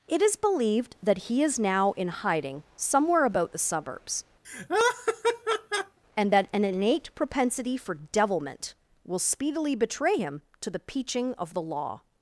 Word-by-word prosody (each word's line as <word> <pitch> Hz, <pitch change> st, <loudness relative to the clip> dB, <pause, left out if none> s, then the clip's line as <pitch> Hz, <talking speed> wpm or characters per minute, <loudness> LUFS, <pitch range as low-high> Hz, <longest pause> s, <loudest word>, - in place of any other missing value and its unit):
It 335 Hz, +3 st, 0 dB
is 420 Hz, 0 st, +6 dB
believed 245 Hz, -, +1 dB
that 205 Hz, 0 st, +1 dB
he 255 Hz, +5 st, +3 dB
is 285 Hz, -6 st, +2 dB
now 195 Hz, -1 st, +3 dB
in 185 Hz, -1 st, -3 dB
hiding 150 Hz, -4 st, -2 dB
somewhere 310 Hz, +4 st, +4 dB
about 195 Hz, -10 st, +1 dB
the -, -, -10 dB
suburbs, -, -, -2 dB, 1.9 s
and 205 Hz, -1 st, +2 dB
that 195 Hz, -2 st, +6 dB
an 205 Hz, 0 st, +2 dB
innate 205 Hz, -, +1 dB
propensity 260 Hz, -3 st, 0 dB
for 190 Hz, -7 st, -7 dB
devilment 160 Hz, -1 st, -1 dB, 0.3 s
will 185 Hz, +1 st, -4 dB
speedily 295 Hz, -, +1 dB
betray 270 Hz, -, +1 dB
him 145 Hz, -, -4 dB, 0.2 s
to -, -, -5 dB
the 185 Hz, -3 st, -6 dB
peaching 250 Hz, +2 st, -3 dB
of 175 Hz, -4 st, -8 dB
the 180 Hz, -2 st, -3 dB
law. 160 Hz, -2 st, -6 dB
215 Hz, 145 wpm, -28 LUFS, 185-275 Hz, 1.9 s, is